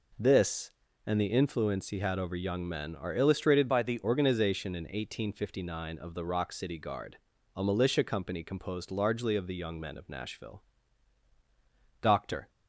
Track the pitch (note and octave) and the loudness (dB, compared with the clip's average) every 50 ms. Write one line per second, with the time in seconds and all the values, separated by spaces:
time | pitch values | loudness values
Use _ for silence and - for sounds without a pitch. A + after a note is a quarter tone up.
0 | _ _ - - A2 B2+ C#3 A#2+ G2 - - - - - _ _ _ _ _ _ | _ _ -10 0 4 6 8 8 6 4 0 -8 -10 -12 _ _ _ _ _ _
1 | _ A2 A2 G#2 G#2 G2 G#2+ B2+ C#3+ C#3 - B2 A2 G#2 G2+ F#2+ - - G#2 F#2+ | _ 0 2 2 2 4 4 4 4 4 2 0 2 2 2 0 -2 -4 -6 -2
2 | G2+ F#2+ F#2 F#2 F#2 F2 F2+ F2+ F2+ F#2 F2 F2+ F2 F2 E2+ D2+ D2+ D#2+ D#2+ C#2 | -2 -2 0 -2 -2 -2 -4 -4 -2 -2 -2 -2 -4 -4 -4 -4 -6 -8 -8 -8
3 | D2 F2 D#2+ G#2 C3+ D3+ D3+ - - D#3 C#3+ C#3+ C#3 A#2+ C3 B2 A#2 A#2+ A#2+ A#2 | -6 -4 0 2 4 4 4 4 4 4 6 6 4 4 2 0 2 0 -4 -2
4 | - G#2 B2 C#3+ D3 C3+ B2 A2 G#2+ G2+ F#2+ - - G2+ F2+ E2+ E2 - - G#2+ | 0 0 2 4 4 4 4 4 4 2 2 0 -4 -6 -6 -6 -6 -6 -4 -6
5 | A2 - - - A2 G#2 G2+ - G#2+ - - G2 F2+ F2 E2 E2 E2 D#2+ E2 D2 | -6 -6 -6 -4 -4 -4 -2 -4 -6 -6 -4 -6 -6 -4 -6 -6 -6 -6 -8 -8
6 | - E2+ E2 F2 E2+ E2+ F2 F2 F2 - - - F#2+ F2 E2+ D#2+ D2 D#2 C2+ B1 | -8 -8 -6 -6 -4 -2 0 0 -2 -2 -6 -8 -8 -8 -8 -8 -8 -8 -8 -8
7 | A1 G#1 - - _ _ _ _ _ _ _ G2 G2 G2+ G2+ A2 B2+ C3+ - - | -8 -12 -14 -20 _ _ _ _ _ _ _ -2 0 2 4 4 4 4 4 2
8 | B2+ - A2+ G2+ F2+ - - E2+ E2 - F#2+ F2+ - F#2+ F#2 F2+ - - F#2+ G2 | 0 0 -2 -4 -2 -4 -6 -6 -6 -6 -8 -6 -4 -6 -6 -6 -6 -6 -2 0
9 | G2+ A2 A2+ A2+ A#2+ A#2 G#2+ G2+ F2+ F2+ F#2 F2+ F2 E2 E2+ D#2+ D#2 D2+ C#2+ C2 | 2 2 2 0 0 0 0 0 0 -2 -6 -6 -6 -6 -6 -6 -8 -8 -10 -12
10 | - - D2 C2 A#1+ - - - A#1+ A1 - G#2+ _ _ _ _ _ _ _ _ | -12 -10 -10 -10 -10 -10 -12 -14 -14 -16 -16 -18 _ _ _ _ _ _ _ _
11 | _ _ _ _ _ _ _ _ _ _ _ _ _ _ _ _ _ _ _ _ | _ _ _ _ _ _ _ _ _ _ _ _ _ _ _ _ _ _ _ _
12 | - A2 G#2 F#2+ - - - C#2 - _ _ _ _ | 4 4 4 4 4 -4 -8 -8 -8 _ _ _ _